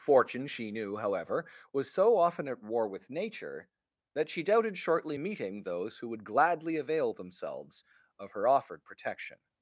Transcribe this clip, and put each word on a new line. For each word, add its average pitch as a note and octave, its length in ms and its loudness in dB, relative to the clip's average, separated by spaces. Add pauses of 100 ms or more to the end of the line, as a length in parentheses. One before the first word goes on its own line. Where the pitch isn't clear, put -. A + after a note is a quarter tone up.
Fortune B2+ 460 6
she A2 260 -6
knew, G#2 240 -4
however, G#2 500 -2 (280)
was C#3 180 -2
so G#3 260 6
often E3+ 300 2
at A#2+ 160 -8
war A2 240 0
with F#2+ 220 -10
Nature, G#2+ 580 -8 (460)
that D#3 160 0
she E3+ 120 -4
doubted G#3 360 2
shortly D#3 400 0
meeting C3 480 -6
those F#2 340 -4
who B2 100 -10
would A2+ 160 -8
gladly D#3+ 520 2
avail C#3+ 380 -2
themselves D2+ 720 -10 (360)
of G2 120 -12
her G#2+ 160 0
offered B2+ 360 2
protection. - 540 -10 (240)